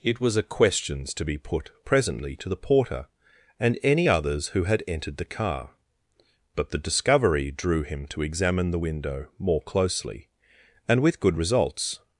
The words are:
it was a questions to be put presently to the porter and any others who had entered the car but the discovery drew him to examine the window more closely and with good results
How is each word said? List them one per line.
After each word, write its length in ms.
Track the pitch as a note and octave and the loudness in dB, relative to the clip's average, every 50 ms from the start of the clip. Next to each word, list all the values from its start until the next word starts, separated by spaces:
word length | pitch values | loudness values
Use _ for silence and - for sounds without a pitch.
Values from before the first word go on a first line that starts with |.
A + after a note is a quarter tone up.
it 180 | - A#2+ A#2 - | 0 -2 0 2
was 160 | B2 A#2+ G#2 | 0 2 2
a 80 | A2 G2+ | 2 -2
questions 680 | _ - - A#2+ G2 - - - - D2 C2+ C2 - - | _ 4 4 4 6 6 0 -4 -4 -6 -6 -6 -8 -6
to 120 | - E2 | -4 -2
be 120 | D2+ D2 | -2 -4
put 340 | D2 _ - F2 D#2 - - _ _ _ | -4 _ -4 -4 -4 -4 -6 _ _ _
presently 500 | - C3+ C3+ B2+ - C#2 A#1 C#2 C#2 D2 | 2 2 2 2 0 -6 -6 -8 -8 -10
to 120 | - - F#2 | -8 -6 -6
the 80 | F#2 | -6
porter 500 | - - - C#3 C3+ B2 - D2+ B1+ C2 _ _ _ _ _ _ _ _ _ _ _ | -6 2 4 4 4 4 2 -6 -8 -10 _ _ _ _ _ _ _ _ _ _ _
and 180 | A#2 A#2+ A#2 - - | 0 0 0 2 2
any 260 | C#3 C#3+ E3 F3 | 2 2 4 4
others 420 | D#3 F#2 D#2+ D2+ C#2+ D2 D2 - - | 4 2 2 2 0 -2 -2 -4 -2
who 140 | - G2 F2 | -2 0 2
had 200 | F#2 A2 - - | 2 0 0 0
entered 300 | - E2 D#2+ - - C#2+ | -4 -6 -6 -6 -8 -8
the 80 | - F2 | -8 -10
car 460 | _ - - A2 G2 D2 C2+ A#1+ - _ _ _ _ _ _ _ _ _ _ _ _ _ _ _ _ _ | _ -6 -4 -4 -4 -4 -6 -8 -12 _ _ _ _ _ _ _ _ _ _ _ _ _ _ _ _ _
but 140 | - D2 _ | -6 -4 _
the 80 | - | -4
discovery 720 | D2+ - E2+ - - - - C#3 C#3+ B2 F#2 D#2 C#2+ C#2 C#2 | -6 -4 -2 -4 -2 2 4 4 4 4 2 2 2 -2 -4
drew 320 | C#2+ - - F2+ E2 D#2+ D2 | -8 -4 -2 0 0 0 0
him 220 | - D#2 C#2+ C#2+ | -4 -8 -10 -10
to 140 | - - D#2 | -10 -6 -6
examine 500 | D2+ D#2 D#2+ E2+ F#2+ F2+ F2+ F2+ F2+ F2+ | -6 -4 -2 0 0 0 2 0 0 0
the 80 | E2+ | -2
window 500 | E2+ E2 D#2+ D#2 D2+ C#2+ D2 C#2 C#2 C#2+ - _ _ | -2 -2 -4 -4 -4 -6 -6 -6 -6 -10 -12 _ _
more 220 | F#2+ F#2 D#2+ D2 | -2 0 0 0
closely 680 | - - - F#2+ F#2 F2+ - - - A#1 G1+ - - _ _ _ _ _ _ _ _ _ _ _ _ | -2 -2 0 2 2 2 0 -4 -6 -8 -12 -12 -18 _ _ _ _ _ _ _ _ _ _ _ _
and 140 | - A#2 B2 | 2 2 4
with 180 | C#3 E3 - _ | 4 2 2 _
good 180 | - G2 E2 | 2 2 2
results 640 | D#2 E2 E2+ A#2+ B2 F2 C2+ - - - - - - _ _ _ | 2 0 2 2 2 2 2 -2 -6 -6 -6 -8 -10 _ _ _